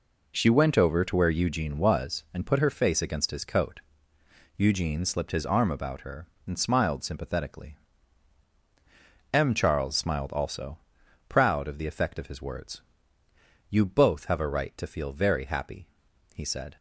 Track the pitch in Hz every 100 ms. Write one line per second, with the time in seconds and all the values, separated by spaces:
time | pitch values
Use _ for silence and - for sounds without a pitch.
0 | _ _ _ - 117 120 156 117 87 82
1 | 92 90 85 80 87 80 78 73 101 76
2 | 65 - _ 90 - 139 143 - 110 80
3 | 78 76 - 69 - 98 71 - _ _
4 | _ _ _ - _ - 101 95 82 76
5 | 87 - 82 85 69 104 107 71 69 65
6 | 67 69 - _ - 87 - 127 95 71
7 | - 80 76 87 73 - 71 71 _ _
8 | _ _ _ _ _ _ _ _ _ _
9 | - _ _ 143 147 113 87 73 67 -
10 | 85 73 69 73 71 - 71 78 _ _
11 | _ _ _ - 123 76 71 73 78 -
12 | 82 - 69 69 69 65 - - _ _
13 | _ _ _ _ _ _ _ 104 98 95
14 | 135 78 - 85 76 71 69 - 80 -
15 | 71 71 101 73 67 73 - - - _
16 | _ _ _ - 73 65 69 -